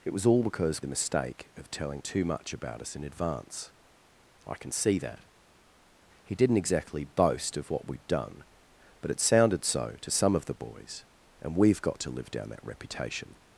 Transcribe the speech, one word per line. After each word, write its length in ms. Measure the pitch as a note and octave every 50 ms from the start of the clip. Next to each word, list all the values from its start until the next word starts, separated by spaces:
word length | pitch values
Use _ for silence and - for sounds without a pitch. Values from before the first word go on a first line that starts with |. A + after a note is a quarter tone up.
| _
It 100 | - -
was 120 | G2 G2
all 160 | A#2+ A#2 B2
because 380 | A#2 G#2+ - - F2 D#2+ D#2 - -
The 100 | C#2 C#2
mistake 560 | - - - - D#2 C2 B1+ - - - - _
of 160 | - - -
telling 320 | - - D#2+ C#2+ C#2+ C#2+ -
too 200 | - - G2+ F2+
much 300 | E2+ D#2 - - - -
about 280 | B1 - B1 A1+ A1+
us 140 | A#1+ - -
in 80 | D2 D2
advance. 680 | C#2+ C#2+ - F2 E2 D2 A1+ G1+ - - - - - - _ - - _ _ _ _ _ _ - _ _ _ -
I 80 | - -
can 160 | - - C3
see 300 | - - - A2+ G2+ F#2
that. 240 | - A#1+ A1+ - - - _ - _ _ _ - _ - _ _ _ _ _ _ _ - - - _
He 120 | - G2+
didn't 220 | F2+ B2+ B2+ A#2
exactly 460 | G#2 F2 - F2+ D#2+ - - - D2+ C#2+
boast 540 | C#2 - - F2+ D#2 B1+ C2 - - -
of 140 | D2+ C#2 -
what 160 | D#2+ - -
we'd 180 | - C2+ B1 -
done, 380 | - F2 C#2+ A1+ G1+ - - - - - - - - - - - - - -
but 80 | - -
it 100 | - -
sounded 440 | - - A#2 A2+ A#2 A2+ F#2+ - -
so 320 | - - C#2+ A#1 A1+ A#1 -
to 120 | - -
some 240 | - - G#2 G2 G2
of 100 | E2 -
the 80 | - -
boys, 500 | - A#1+ A1+ A1 G#1+ - - - - - _ _ _ - - - -
and 140 | - D2 D#2+
we've 260 | F2+ G#2 G#2+ G2 -
got 160 | - E2 - -
to 120 | - C2
live 180 | B1 B1+ A#1+ -
down 200 | - A1+ G1+ A1
that 140 | A1+ - -
reputation. 760 | A1 A1+ - - - - - B1+ A#1 - - - - - - - - -